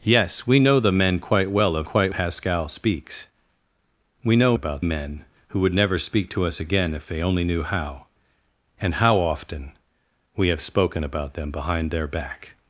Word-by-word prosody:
Yes, 110 -5 +3
we 130 +2 +7
know 135 0 +6
the 105 -5 +3
men 95 -1 +3
quite 95 +1 +1
well 100 -4 +2
of 80 0 -4
quite 95 +3 +1
Pascal 85 -3 -3
speaks. - - -4 1.0
We 115 0 +4
know 120 0 +5
about 80 -7 -3
men 75 -3 -5 0.2
who - - -4
would 95 -1 +2
never 95 -2 +3
speak 100 -1 -1
to 90 -4 -1
us 80 -4 -3
again 85 -1 0
if 75 0 -11
they 80 -2 -5
only 90 0 0
knew 85 -2 -1
how, 75 -7 -5 0.7
and 85 - -1
how 115 -2 +5
often, 75 -3 -4 0.6
we 95 - +2
have 85 -3 +1
spoken 80 - 0
about 75 0 -6
them 75 -3 -7
behind 80 +1 -3
their 80 -2 -3
back. - - -9
85 Hz, 180 wpm, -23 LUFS, 80-100 Hz, 1.0 s, we